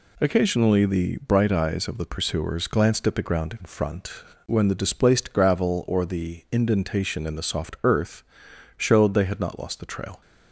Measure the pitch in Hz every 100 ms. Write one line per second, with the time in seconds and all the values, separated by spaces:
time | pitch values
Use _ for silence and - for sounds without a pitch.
0 | _ - 147 220 214 120 113 104 101 95
1 | 90 87 - 98 101 90 80 - - -
2 | 85 - - 85 82 82 - 110 110 107
3 | 107 107 - 85 80 - - - 73 78
4 | - - - - - 113 101 95 98 -
5 | 127 127 - - 95 90 90 87 - 92
6 | 87 90 82 85 _ 117 117 101 92 104
7 | 98 - 80 80 - - 80 - 127 82
8 | 90 - _ - - - - _ - 110
9 | 107 101 95 101 95 - - - - -
10 | - 95 _ _ _